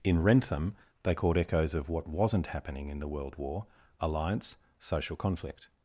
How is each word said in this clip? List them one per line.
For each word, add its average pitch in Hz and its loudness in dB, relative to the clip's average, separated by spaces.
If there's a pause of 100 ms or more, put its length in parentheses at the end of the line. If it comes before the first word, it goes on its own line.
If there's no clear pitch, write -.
In 85 4
Wrentham 98 4 (280)
they 90 2
caught 85 2
echoes 80 2
of 76 -2
what 82 -4
wasn't 90 2
happening 71 -6
in 73 -6
the 76 -6
world 71 -6
war, 73 -6 (360)
alliance, 80 -2 (220)
social - -4
conflict. - -4 (160)